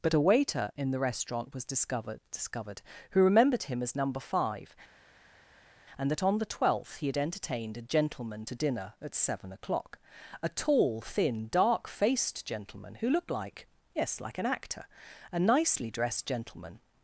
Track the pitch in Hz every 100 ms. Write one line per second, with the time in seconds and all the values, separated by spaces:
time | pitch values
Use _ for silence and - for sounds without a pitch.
0 | 160 156 151 240 285 139 104 - 135 131
1 | 131 - - 120 120 131 - 135 - 120
2 | 110 - _ - - 120 107 - - -
3 | - 185 190 208 269 269 - 123 123 143
4 | 139 131 - 185 120 104 - - - -
5 | - - - - - - - - - -
6 | 139 151 190 208 208 - 220 110 101 -
7 | 143 139 151 - - 120 110 113 117 156
8 | 151 - 117 107 107 135 151 117 98 -
9 | - - - 107 185 190 - 175 - -
10 | _ - - - 160 - - 285 147 110
11 | - - 160 220 110 - 220 233 - -
12 | 214 262 - - - 110 98 104 98 101
13 | 233 330 - 120 101 - - _ _ 330
14 | - - - - 226 269 - - - -
15 | - - - 175 190 269 330 - 113 117
16 | 120 - - 123 113 - 85 - _ _